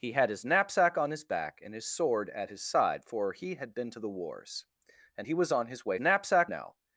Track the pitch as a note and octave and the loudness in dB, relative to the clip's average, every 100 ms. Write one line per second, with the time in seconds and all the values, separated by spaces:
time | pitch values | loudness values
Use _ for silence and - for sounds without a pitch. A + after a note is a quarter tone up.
0 | B2 C3 A#2 G2+ A#2+ F#3 G3 - F3 F3 | 0 2 2 0 2 2 2 4 4 4
1 | D3 D3+ - F2+ D2+ - G2+ A2 - - | -2 -4 -4 -4 -4 -8 -12 -10 -8 0
2 | D#3+ A2 G2+ - G2 G2+ - E3 G2 D2 | 2 2 0 -6 -8 -8 0 2 2 0
3 | - A2+ G2 - F3+ D#3+ C3 A2 A#2+ A2+ | -6 -2 -2 -4 -8 -6 -8 -6 -8 -6
4 | G#2+ F#2+ E2 G1+ - - - _ _ - | -6 -4 -6 -8 -12 -14 -14 _ _ -20
5 | - - A2+ E3 E3+ C3+ A#2 B2 - F#2 | -16 -10 -2 0 2 2 0 -6 -2 0
6 | D3 G3 - F3+ E3+ E2 G1+ _ _ | 2 2 4 4 4 -2 -8 _ _